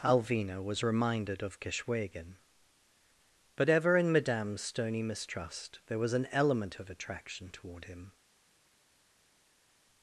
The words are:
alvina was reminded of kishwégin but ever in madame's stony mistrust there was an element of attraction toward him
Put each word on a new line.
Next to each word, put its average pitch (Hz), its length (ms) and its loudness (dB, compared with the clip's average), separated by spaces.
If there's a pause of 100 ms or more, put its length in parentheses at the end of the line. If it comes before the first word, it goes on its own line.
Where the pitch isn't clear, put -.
alvina 110 600 2
was 101 200 -2
reminded 113 600 2
of 98 180 -8
kishwégin 95 760 -4 (1160)
but 139 140 2
ever 165 300 6
in 170 140 4
madame's 113 500 2
stony 113 400 -2
mistrust - 840 -8
there 113 100 -4
was 117 160 2
an 127 180 2
element 127 480 2
of 92 80 -12
attraction 92 640 -10
toward 85 340 -14
him 90 280 -14 (1900)